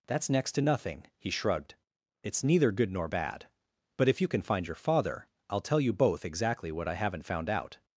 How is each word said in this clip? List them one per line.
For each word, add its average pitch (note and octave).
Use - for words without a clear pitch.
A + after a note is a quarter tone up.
"That's C#3+
next C3+
to D3
nothing," C3+
he G2
shrugged. E2+
"It's -
neither D3
good G2
nor F2
bad. D#2+
But C3
if -
you F3+
can G2+
find F#2
your E2
father -
I'll G2+
tell D3+
you B2
both F#2+
exactly F2
what D#2+
I F2
haven't F#2
found E2
out." E2+